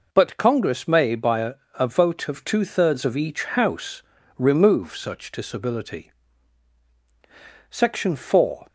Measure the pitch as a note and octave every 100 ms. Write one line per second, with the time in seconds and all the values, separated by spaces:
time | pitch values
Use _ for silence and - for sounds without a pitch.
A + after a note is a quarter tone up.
0 | _ - F#3 - A#3 C#4+ F3+ B2 - E3
1 | B2 A2+ A#2+ A2+ A2+ C3+ _ - B2+ -
2 | F3 E3 - C#3 - G#3+ G3 - E3+ C3+
3 | C3 B2+ D#3 - - - G#3+ D#2+ - -
4 | _ _ _ - B2+ D3 G#3 D3+ F2 -
5 | - - - - - G#2+ B2 A#2 - E2
6 | - _ _ _ _ _ _ _ _ _
7 | _ _ _ - - - _ - A#3 -
8 | F#3+ D3 - F#3+ A2 C#2+ -